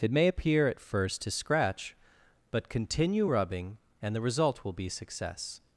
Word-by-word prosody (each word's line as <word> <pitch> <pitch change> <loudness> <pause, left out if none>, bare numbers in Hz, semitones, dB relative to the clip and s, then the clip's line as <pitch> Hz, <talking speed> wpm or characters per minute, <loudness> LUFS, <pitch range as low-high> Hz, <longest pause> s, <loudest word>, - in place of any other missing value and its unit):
It 110 - +2
may 155 +6 +6
appear 155 -5 +4
at - - -4
first 95 -3 -2
to - - -4
scratch, 95 0 0 0.6
but - - -2
continue 165 - +1
rubbing, 95 - -1 0.2
and 105 +1 -3
the 115 - -1
result 135 +2 +2
will 100 - -5
be 90 0 -6
success. - - -7
115 Hz, 165 wpm, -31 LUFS, 95-155 Hz, 0.6 s, may